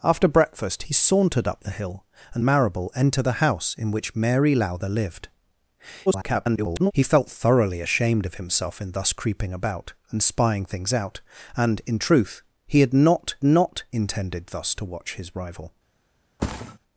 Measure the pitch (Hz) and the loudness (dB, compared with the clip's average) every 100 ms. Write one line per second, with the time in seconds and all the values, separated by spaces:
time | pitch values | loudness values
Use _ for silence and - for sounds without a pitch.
0 | 160 165 180 165 156 - 101 - - 147 | 2 2 4 4 4 -2 -6 -6 -4 -2
1 | - 190 190 123 101 - - 95 98 98 | 2 4 4 2 -2 -6 -10 -8 -8 -10
2 | _ _ - 120 120 143 113 90 90 127 | _ _ -10 -2 2 2 2 -2 -6 0
3 | 139 - 127 117 151 92 - - 110 107 | 2 2 -2 0 0 0 -6 -6 -4 -4
4 | - 113 113 127 147 135 95 90 98 107 | -4 -2 0 2 2 2 0 -2 -4 -2
5 | 98 - - _ _ _ _ _ - - | -4 -8 -20 _ _ _ _ _ -20 -4
6 | 190 104 - 120 - 110 101 85 190 147 | -2 -2 -2 -2 0 -2 0 2 2 2
7 | 131 147 123 - 117 127 101 87 85 - | 2 2 2 -2 4 4 2 -2 -4 -2
8 | 117 113 90 - 87 - 85 - 98 92 | 2 0 -2 -8 -4 -4 -4 -8 -8 -4
9 | 92 - 117 98 98 90 107 90 - - | -4 -2 -4 -4 -6 -4 -6 -6 -12 -20
10 | _ 110 - - 117 104 95 95 92 123 | _ -4 -2 0 0 0 -4 -6 -2 -2
11 | 95 - _ - - - 120 104 - 113 | -4 -10 _ -20 -10 0 0 0 -2 -4
12 | - 160 - - _ _ - 147 131 135 | 4 4 4 -8 _ _ 0 4 4 6
13 | 156 175 - - 139 160 180 - - 120 | 4 4 -2 0 4 4 2 -4 -8 -4
14 | 101 - 92 87 85 87 - - 95 87 | -2 -4 -6 -8 -8 -8 -8 -8 -8 -10
15 | - - 90 95 87 82 78 _ _ _ | -10 -12 -10 -10 -10 -12 -16 _ _ _
16 | _ _ _ _ - - 117 107 _ | _ _ _ _ -6 -6 -14 -18 _